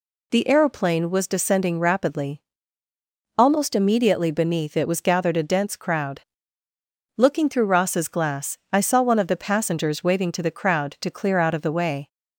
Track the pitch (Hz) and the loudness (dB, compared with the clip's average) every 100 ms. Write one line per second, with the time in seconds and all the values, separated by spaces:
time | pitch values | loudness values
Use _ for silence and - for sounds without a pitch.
0 | _ _ _ 233 - 294 302 - 180 165 | _ _ _ 0 2 2 2 0 -2 0
1 | 170 190 185 190 - 190 185 165 170 190 | 0 -2 -2 -4 0 0 0 0 0 0
2 | 165 147 143 143 _ _ _ _ _ _ | -2 -4 -8 -8 _ _ _ _ _ _
3 | _ _ _ - 254 311 285 220 196 233 | _ _ _ 2 4 4 0 0 2 2
4 | 233 170 165 156 165 170 151 165 156 170 | 2 2 0 0 0 0 -2 -2 -2 -2
5 | - 180 175 165 156 185 202 - - 160 | 0 0 0 -2 0 -2 -2 -8 -4 -4
6 | 143 139 _ _ _ _ _ _ _ _ | -4 -10 _ _ _ _ _ _ _ _
7 | _ - 262 311 302 254 208 180 185 180 | _ 2 4 4 0 0 2 2 2 -2
8 | 160 175 156 139 - - _ 196 202 254 | -4 -2 -2 -4 -8 -12 _ -2 2 2
9 | 247 220 175 180 - 214 - 165 156 151 | 2 0 0 -4 -2 -2 -2 -2 -2 -2
10 | 180 190 180 175 165 - 196 165 143 - | 0 0 -2 -2 -6 -2 -2 0 -4 -8
11 | 180 - 202 185 165 160 156 165 170 139 | -10 -4 -2 2 0 0 -2 -2 -2 -4
12 | 143 _ _ | -10 _ _